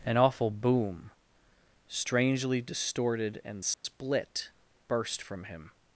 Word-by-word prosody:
An 120 -2 +1
awful 130 -2 +6
boom, 105 -4 +1 0.8
strangely 130 0 +2
distorted 115 -3 -1
and 100 -2 -9
split, - - -2 0.4
burst - - -1
from 90 -3 -11
him. 80 -5 -14
115 Hz, 100 wpm, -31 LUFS, 100-125 Hz, 0.8 s, awful